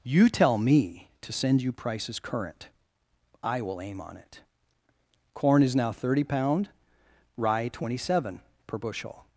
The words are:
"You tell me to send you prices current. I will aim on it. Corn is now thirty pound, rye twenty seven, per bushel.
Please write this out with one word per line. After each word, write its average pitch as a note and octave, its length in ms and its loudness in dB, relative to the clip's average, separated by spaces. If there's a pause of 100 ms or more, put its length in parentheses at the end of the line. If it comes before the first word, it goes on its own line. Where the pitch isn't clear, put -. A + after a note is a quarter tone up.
"You E3+ 260 6
tell C3 280 4
me A2+ 520 2 (120)
to - 100 -14
send C3 300 2
you B2+ 100 -4
prices A2+ 480 -8
current. - 500 -8 (760)
I B2 180 -4
will F#2+ 180 -8
aim F#2+ 220 -12
on E2+ 160 -14
it. - 240 -20 (920)
Corn C#3+ 280 6
is C3 160 4
now A#2 160 0
thirty C3+ 320 0
pound, C#3+ 460 -2 (680)
rye A2+ 320 -2
twenty A#2+ 300 -6
seven, B2 420 -2 (260)
per A2+ 120 -8
bushel. - 500 -10 (100)